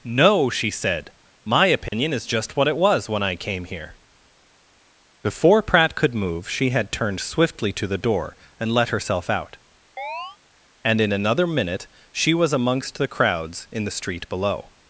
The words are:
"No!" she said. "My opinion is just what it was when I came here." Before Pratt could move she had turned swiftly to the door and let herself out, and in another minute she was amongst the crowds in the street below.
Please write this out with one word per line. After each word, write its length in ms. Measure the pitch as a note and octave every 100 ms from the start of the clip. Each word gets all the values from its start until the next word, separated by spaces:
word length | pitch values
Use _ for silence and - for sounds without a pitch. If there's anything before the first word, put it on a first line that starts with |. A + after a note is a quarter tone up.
"No!" 460 | B2 B2 E3+ G3+ C3
she 220 | - A2
said. 400 | - G2+ E2+ - _ _ _
"My 220 | G#2+ B2+ F#3
opinion 440 | C3 - G#2+ D#3
is 140 | B2+
just 320 | - A#2 - -
what 100 | C#3
it 80 |
was 320 | D3 G3 D#3 -
when 140 | G#2
I 140 | G2
came 300 | F2 - F#2+
here." 320 | F2 F2 D#2 - _ _ _ _ _ _ _ _ _ _ _ _
Before 400 | G#2+ - D#3+ A3
Pratt 320 | - E3+ D#3+
could 220 | - D3+
move 340 | A#2 F#2+ E2+ F#2
she 220 | - C3
had 200 | B2 G2+
turned 280 | - A2 F#2+
swiftly 520 | - - D#3+ - G#2
to 120 | -
the 140 | F#2+ F#2+
door 360 | A2+ G2 D2+ - - _
and 140 | A2+
let 160 | A#2+ A#2
herself 400 | G#2+ - F#2 -
out, 280 | G2 D2+ - _ _ _ - C#4+ E4 F#4+ G4+ _ _ _ _
and 160 | A2+ A2+
in 120 | G#2+
another 340 | G2+ G#2 A#2+ F3+
minute 400 | D3+ F2+ F#2 - - _
she 240 | - D#3
was 180 | E3 E3
amongst 460 | C3+ B2 C3 - -
the 80 | C#3
crowds 600 | - A2+ E2+ E2 F2 -
in 140 | A2+
the 120 | G2+ -
street 320 | - F2 -
below. 420 | F#2 G2+ F2+ - _